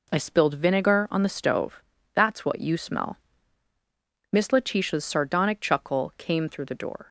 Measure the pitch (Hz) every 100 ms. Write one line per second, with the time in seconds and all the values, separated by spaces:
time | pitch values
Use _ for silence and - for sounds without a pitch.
0 | _ 156 - - 151 143 170 190 190 202
1 | 208 196 196 - - 113 69 - _ _
2 | _ - 214 - 147 - 156 165 - -
3 | - - _ _ _ _ _ _ _ _
4 | _ _ _ 202 214 262 - 196 - 156
5 | - 156 143 175 196 214 - 143 - 135
6 | 135 - - 165 160 - 135 127 - -
7 | -